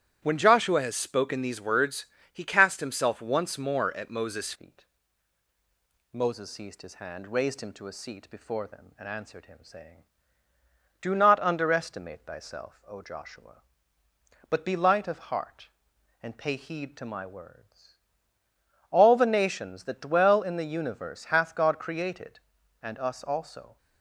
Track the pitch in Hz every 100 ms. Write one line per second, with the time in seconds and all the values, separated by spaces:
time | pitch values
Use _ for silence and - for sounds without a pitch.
0 | _ _ 151 156 190 233 - 170 127 -
1 | - 131 135 131 127 113 104 113 139 -
2 | - _ _ - 170 196 190 - 135 -
3 | 127 110 113 143 175 - 139 139 101 -
4 | 104 113 113 104 - - 87 _ _ _
5 | _ _ _ _ _ _ _ _ _ _
6 | _ 120 123 110 98 - 101 - 92 -
7 | 95 87 98 120 139 131 107 98 98 -
8 | - 98 - 107 - 110 101 - 92 _
9 | 101 107 104 95 - 82 - 85 80 85
10 | _ _ _ _ _ _ _ _ _ _
11 | 180 196 208 202 185 170 160 165 - 98
12 | 85 76 - 78 - 78 - _ - 101
13 | 95 78 - - 57 - _ _ _ _
14 | _ _ _ _ _ 160 185 180 185 208
15 | 196 - - 110 - _ - _ _ _
16 | _ _ 117 113 151 135 - 156 135 -
17 | 120 101 95 95 82 - _ _ _ _
18 | _ _ _ _ _ _ _ _ _ 165
19 | 220 240 240 214 190 - 98 92 - 123
20 | 143 165 190 208 185 175 156 160 147 104
21 | 87 - - 160 165 - 156 156 - 165
22 | 180 175 - - _ _ _ _ 113 113
23 | 127 123 - 147 160 - - _ _ _